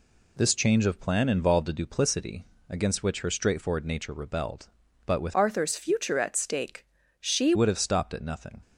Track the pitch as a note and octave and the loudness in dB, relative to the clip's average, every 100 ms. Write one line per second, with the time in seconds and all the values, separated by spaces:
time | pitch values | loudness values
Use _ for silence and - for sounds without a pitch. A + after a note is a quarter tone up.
0 | _ _ _ - A2 - A2+ A2 G2+ - | _ _ _ 0 0 4 4 4 4 0
1 | - F#2+ C3+ F#2+ E2+ F2 D#2+ D#2+ E2 - | 0 0 2 4 4 4 2 -4 -4 0
2 | C#3 F2+ A1+ F#2 - _ - F2+ G2 F#2+ | 0 0 -6 -12 -14 _ -10 -2 0 0
3 | G2 - F2+ - G#2+ D#2+ - E2 D#2+ D#2+ | -2 -2 -4 0 0 0 -2 -2 -2 -4
4 | - D2 D2 E2 A#1+ B1 - _ _ _ | -6 -10 -6 -4 -4 -8 -18 _ _ _
5 | - F2 E2+ - G#3 G#3+ D#3 - - A4 | -2 -2 2 2 2 0 -4 -4 -2 -2
6 | - C#3 - - - D3 - - _ _ | -2 -2 -2 -4 -4 -6 -6 -12 _ _
7 | _ _ - - C4+ E4 A2+ F#2 - F#2+ | _ _ -4 0 2 4 2 2 0 0
8 | - - D#2+ D#2+ - - - | 0 -8 -6 -8 -10 -18 -20